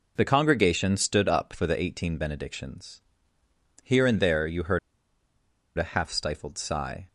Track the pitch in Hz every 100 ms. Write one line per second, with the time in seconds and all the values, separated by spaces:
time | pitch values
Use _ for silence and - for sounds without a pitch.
0 | _ - 104 135 156 123 95 85 95 98
1 | - 104 92 82 - - 85 82 87 -
2 | 85 80 78 71 69 - 69 - - -
3 | _ _ _ _ _ _ _ - _ 127
4 | 131 101 92 78 80 85 82 87 _ _
5 | _ _ _ _ _ _ _ 85 82 95
6 | 80 - 78 78 73 - - 76 65 -
7 | 92